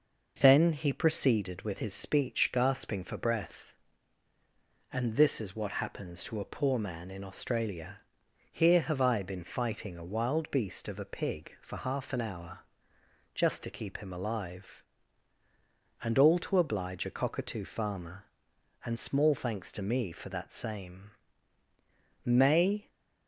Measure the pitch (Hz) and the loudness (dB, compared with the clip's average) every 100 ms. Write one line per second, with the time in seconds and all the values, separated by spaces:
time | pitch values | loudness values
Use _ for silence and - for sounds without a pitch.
0 | _ _ _ - 135 139 170 147 147 - | _ _ _ 6 8 10 6 4 -2 2
1 | 160 - 139 110 95 90 107 95 104 - | 0 4 4 2 0 -6 -6 -4 -4 -4
2 | - 147 127 - - 123 131 131 - 101 | 0 0 0 -2 0 2 2 0 -4 -4
3 | 87 107 117 117 95 - - _ _ _ | -4 -4 -2 -2 -4 -14 -20 _ _ _
4 | _ _ _ _ _ _ _ _ _ 135 | _ _ _ _ _ _ _ _ _ -2
5 | 123 113 147 - 101 104 104 - 113 - | 0 4 4 4 -4 -4 -4 -2 -6 -6
6 | 92 87 - 110 101 - 139 127 101 82 | -10 -10 -6 -6 -6 -2 0 0 -2 -6
7 | 90 95 98 - - 117 110 87 85 101 | -8 -8 -8 -10 -2 -2 0 -4 -10 -14
8 | _ _ _ _ _ - 165 175 151 139 | _ _ _ _ _ 2 6 6 2 2
9 | 127 113 92 92 87 - 117 107 98 85 | 2 2 -2 -6 -4 -2 -2 -2 -8 -8
10 | 87 107 120 151 156 139 98 - - 98 | -4 -2 0 -2 0 -2 -2 -4 -6 -8
11 | 101 - 147 78 - - - 95 131 135 | -8 -4 -4 -4 -10 -20 -10 -6 -4 -4
12 | - 123 110 90 85 92 _ _ _ _ | -4 -4 -4 -6 -10 -14 _ _ _ _
13 | _ _ _ - 170 - 113 - 101 - | _ _ _ -2 0 0 -8 -6 -8 -6
14 | 98 90 101 113 90 90 - - _ _ | -8 -4 -2 -2 -4 -8 -14 -20 _ _
15 | _ _ _ _ _ _ _ _ _ _ | _ _ _ _ _ _ _ _ _ _
16 | 117 117 151 175 - 190 151 104 90 92 | 0 6 6 6 2 2 2 0 -2 -4
17 | 92 - 120 - - 113 90 - 107 95 | -6 -2 -2 -2 -6 -6 -6 -4 -2 -2
18 | 85 92 _ _ _ _ _ _ 123 117 | -6 -12 _ _ _ _ _ _ -6 -4
19 | - 139 156 143 123 104 - - 98 127 | -2 2 4 2 -2 -4 -6 -4 0 0
20 | 101 80 95 90 - - 113 107 90 92 | -2 -6 -6 -6 -4 -4 -4 -6 -8 -12
21 | 101 _ _ _ _ _ _ _ _ _ | -18 _ _ _ _ _ _ _ _ _
22 | _ _ 123 120 135 160 185 208 - _ | _ _ 2 4 6 6 4 0 -6 _
23 | _ _ | _ _